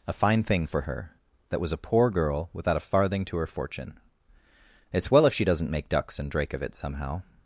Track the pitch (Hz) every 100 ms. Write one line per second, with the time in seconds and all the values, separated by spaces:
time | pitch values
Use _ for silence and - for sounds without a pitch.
0 | - - 104 110 110 95 78 73 69 65
1 | - _ _ _ _ 78 85 78 - 113
2 | 120 92 76 73 85 87 87 78 - 98
3 | 98 98 95 85 80 - 65 - 65 -
4 | _ _ _ _ _ _ _ _ _ 90
5 | - 135 151 - 101 82 73 76 - 73
6 | - - 73 78 73 69 69 - 71 69
7 | 69 85 - _